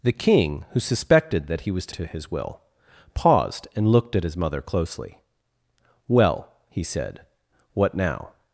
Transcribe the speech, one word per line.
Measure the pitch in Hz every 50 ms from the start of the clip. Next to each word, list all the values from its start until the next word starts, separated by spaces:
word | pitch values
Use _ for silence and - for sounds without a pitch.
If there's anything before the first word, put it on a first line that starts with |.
| -
The | 120
King, | 117 - - 220 220 147 87 73 73 73 - _
who | - 127
suspected | - - 123 - - _ 160 160 - - 104 85 73
that | 76 82 80
he | - 104
was | 92 92 -
to | -
to | - - 85
his | 80 - 80 78 -
will, | 87 73 - 50 - _ _ _ _ _ _ _ _ - _ _ _
paused | - - 170 151 92 58 - - - - - _
and | 107 104
looked | 110 113 120 113 - -
at | 95 85
his | 82 78
mother | 87 85 78 71 69
closely. | - - - 90 82 - - - 60 50 - _ _ _ _ _ _ _ _ _ _ _ _ _ _ _ _ _ _
"Well," | - 120 123 107 85 - - - _ _ _ _ _
he | _ - 82
said, | - - 78 62 50 50 - - _ _ _ _ _ _ _ _ _ _
"what | 101 98 95 -
now?" | 92 92 85 65 - - - _ _ _ _